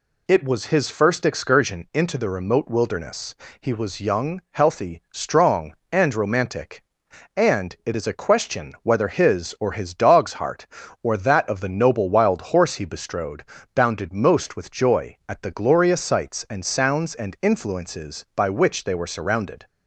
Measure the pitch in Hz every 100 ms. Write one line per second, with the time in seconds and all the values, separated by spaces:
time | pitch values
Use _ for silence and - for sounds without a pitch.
0 | _ _ - 185 135 120 - 156 123 -
1 | 160 170 165 - - 135 127 87 - 143
2 | 170 131 107 92 92 127 - 117 117 95
3 | 71 - - - - - 139 113 107 -
4 | 98 101 143 180 _ - 156 - 92 85
5 | _ - - 156 170 95 78 - _ 180
6 | 165 110 101 120 123 95 - - _ _
7 | _ - - - 220 117 90 - - 117
8 | 110 - - 214 - 98 71 - 113 113
9 | 101 - 170 92 87 - 104 107 90 87
10 | 117 165 110 - 69 64 - - - -
11 | 120 107 101 151 - 101 98 95 123 117
12 | 92 104 110 92 - 170 170 - 95 -
13 | - 90 78 73 - - - - 123 104
14 | 90 95 139 160 - - - - 127 101
15 | 62 _ - 104 98 87 110 165 175 170
16 | - 113 76 - - 98 - - 135 147
17 | 165 - 101 - 202 220 104 92 85 90
18 | 76 - - - 98 104 175 - - 90
19 | 85 - 82 113 101 - - _